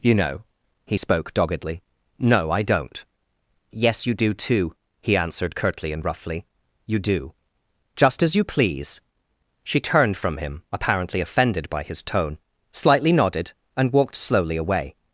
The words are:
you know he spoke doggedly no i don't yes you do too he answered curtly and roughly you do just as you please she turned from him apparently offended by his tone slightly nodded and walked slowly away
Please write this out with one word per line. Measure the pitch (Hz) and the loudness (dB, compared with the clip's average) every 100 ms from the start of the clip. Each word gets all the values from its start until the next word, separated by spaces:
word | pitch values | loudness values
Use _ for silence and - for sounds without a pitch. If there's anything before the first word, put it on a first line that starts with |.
you | 120 | 4
know | 107 76 71 - _ _ _ | 2 2 -4 -14 _ _ _
he | _ | _
spoke | 104 - 85 - | -4 2 0 0
doggedly | - 82 82 82 82 _ _ _ _ | -2 0 -2 -6 -10 _ _ _ _
no | 120 117 80 | 2 2 2
i | 90 | -2
don't | 104 90 64 - - _ _ _ _ _ _ | 0 0 -2 -14 -20 _ _ _ _ _ _
yes | 110 113 113 123 | 0 0 2 -2
you | |
do | 110 107 | 0 0
too | 101 - 117 85 - _ _ | 0 0 0 0 -6 _ _
he | - 95 | 0 0
answered | 85 - 87 | 0 -4 -4
curtly | - 101 - 78 | -2 -4 -2 -6
and | 78 | -4
roughly | 82 76 - 82 - _ _ _ | -4 -6 -8 -8 -10 _ _ _
you | - 107 | -4 -2
do | 98 92 67 _ _ _ _ _ _ | 0 -2 -4 _ _ _ _ _ _
just | - 135 - | 2 2 4
as | 165 | 2
you | 185 | 2
please | 208 - 107 69 71 - _ _ _ _ _ _ | 0 0 0 0 -6 -6 _ _ _ _ _ _
she | - 143 | -4 -4
turned | - 160 117 98 | 2 2 2 0
from | 95 73 | -4 -4
him | 76 73 _ | -8 -8 _
apparently | - - 98 87 92 | -6 -2 -2 -2 -4
offended | 85 - 127 90 76 | -2 2 2 0 -4
by | 76 | -8
his | 73 - | -6 -8
tone | - 101 78 76 _ _ _ | -2 -2 -2 -6 _ _ _
slightly | - 160 139 156 | 0 2 4 4
nodded | 170 98 - 90 _ _ - | 4 2 0 -8 _ _ -2
and | 131 | 2
walked | 135 135 - | 2 2 -2
slowly | - 113 82 80 | 2 2 2 -2
away | 80 92 69 _ _ | -2 -2 -4 _ _